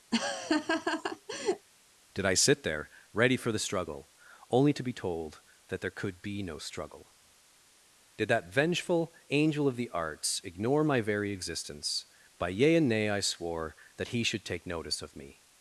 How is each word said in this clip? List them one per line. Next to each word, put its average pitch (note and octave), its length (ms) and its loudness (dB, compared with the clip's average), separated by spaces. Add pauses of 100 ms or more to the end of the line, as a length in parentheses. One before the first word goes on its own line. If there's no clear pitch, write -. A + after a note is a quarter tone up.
(2250)
Did F#2+ 120 -2
I F#2+ 80 4
sit C#3 300 4
there, D2+ 260 -4 (240)
ready B2 240 6
for A#2+ 140 -2
the G#2+ 80 0
struggle, D#2+ 500 -4 (400)
only C#3 240 6
to C#3+ 100 -2
be B2+ 100 -4
told E2 480 -6 (280)
that F#2+ 120 -4
there F#2+ 100 -4
could F#2+ 300 -6
be G2+ 200 -6
no E2+ 160 -8
struggle? - 540 -12 (1040)
Did G#2+ 120 0
that F#2 240 2
vengeful E3 600 2 (160)
Angel D3 380 2
of B2 100 0
the A#2+ 120 -4
Arts D#2+ 540 -4
ignore A2 400 0
my C#3 180 4
very G#2 300 0
existence? E2 760 -6 (340)
By F2+ 100 0
Yea C3+ 280 4
and D#3 120 4
Nay G#2+ 200 2
I G2+ 100 0
swore E2 560 -4 (220)
that F#2 120 -4
he A#2 140 -2
should A2 220 -2
take F#2 200 -6
notice E2 360 -6
of - 160 -14
me! C#2 260 -18 (180)